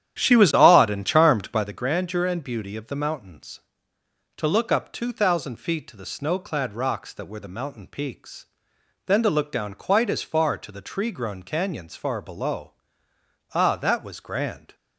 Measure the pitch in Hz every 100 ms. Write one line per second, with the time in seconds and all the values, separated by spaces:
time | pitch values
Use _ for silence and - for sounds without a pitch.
0 | _ - - 240 190 127 160 170 110 101
1 | 98 156 160 113 - 113 101 98 123 170
2 | 180 175 180 180 135 117 98 107 113 143
3 | 147 151 101 78 - - _ _ _ _
4 | _ _ _ - 156 196 226 143 - -
5 | 247 233 196 175 147 - - 165 - 98
6 | 95 - 143 185 185 151 127 104 131 113
7 | - - 90 104 92 98 139 110 98 -
8 | 147 95 - - - _ _ _ _ _
9 | - 208 220 151 147 123 104 95 - 202
10 | 226 135 - 156 160 101 - 98 - -
11 | 226 160 113 95 90 156 196 120 85 -
12 | 143 117 90 87 139 110 73 _ _ _
13 | _ _ _ _ _ 165 180 92 151 226
14 | 117 90 - 120 139 78 - _ _